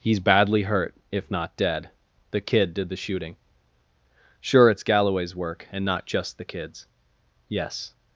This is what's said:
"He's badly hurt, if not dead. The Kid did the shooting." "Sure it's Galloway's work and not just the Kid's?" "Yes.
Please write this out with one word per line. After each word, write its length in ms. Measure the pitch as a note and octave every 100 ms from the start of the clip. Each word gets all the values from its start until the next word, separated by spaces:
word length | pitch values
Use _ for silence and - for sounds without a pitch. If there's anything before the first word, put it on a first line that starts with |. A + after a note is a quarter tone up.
"He's 180 | A2+ G#2+
badly 440 | F#2+ F#2+ G2+ G#2+
hurt, 320 | F#2+ G2+ E2 _ _
if 200 | G2+ -
not 240 | F2+ E2
dead. 340 | - F#2+ D#2 - _ _ _ _
The 100 | G#2
Kid 320 | - A2+ F#2
did 160 | F2 F2+
the 60 |
shooting." 400 | F#2 - F#2 E2 E2+ _ _ _ _ _ _ _ _ _ _
"Sure 300 | - C3 A#2+
it's 140 | G#2
Galloway's 520 | - G#2 G2+ F#2+ F2
work 320 | F2+ E2+ E2 -
and 140 | G2
not 200 | G2 F#2
just 320 | - G2+ F2+ -
the 60 |
Kid's?" 440 | - F#2 D#2+ - - _ _ _ _ _ _
"Yes. 460 | G#2 E2+ - - _ _